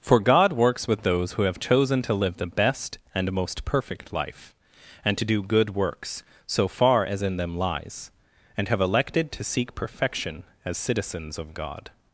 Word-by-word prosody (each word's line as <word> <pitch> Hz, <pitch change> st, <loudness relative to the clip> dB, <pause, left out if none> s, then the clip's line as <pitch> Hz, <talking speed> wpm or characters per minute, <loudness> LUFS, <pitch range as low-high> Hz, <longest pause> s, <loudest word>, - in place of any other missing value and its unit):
For 125 Hz, -3 st, +6 dB
God 180 Hz, -, +7 dB
works 120 Hz, +1 st, +3 dB
with 110 Hz, -2 st, 0 dB
those 90 Hz, -2 st, +1 dB
who 105 Hz, -, 0 dB
have 95 Hz, -2 st, 0 dB
chosen 135 Hz, 0 st, +3 dB
to 115 Hz, -3 st, 0 dB
live 95 Hz, -3 st, -1 dB
the 90 Hz, -, -4 dB
best 85 Hz, -, 0 dB, 0.2 s
and 95 Hz, 0 st, -1 dB
most 95 Hz, -1 st, -3 dB
perfect -, -, -3 dB
life, -, -, -6 dB, 0.5 s
and 100 Hz, -1 st, +3 dB
to 115 Hz, -, -1 dB
do 110 Hz, -2 st, +1 dB
good 110 Hz, 0 st, +2 dB
works 100 Hz, -1 st, -3 dB, 0.2 s
so 95 Hz, -, +2 dB
far 125 Hz, +5 st, +4 dB
as 100 Hz, 0 st, -4 dB
in 95 Hz, -2 st, -1 dB
them 85 Hz, -1 st, -4 dB
lies, 90 Hz, -4 st, -4 dB, 0.5 s
and 100 Hz, +1 st, -2 dB
have 115 Hz, -4 st, +2 dB
elected 150 Hz, -, +2 dB
to -, -, -7 dB
seek 125 Hz, -2 st, -2 dB
perfection -, -, -4 dB, 0.2 s
as -, -, -4 dB
citizens 80 Hz, -4 st, -3 dB
of 80 Hz, -1 st, -9 dB
God. 75 Hz, -3 st, -9 dB
100 Hz, 185 wpm, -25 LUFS, 90-115 Hz, 0.5 s, God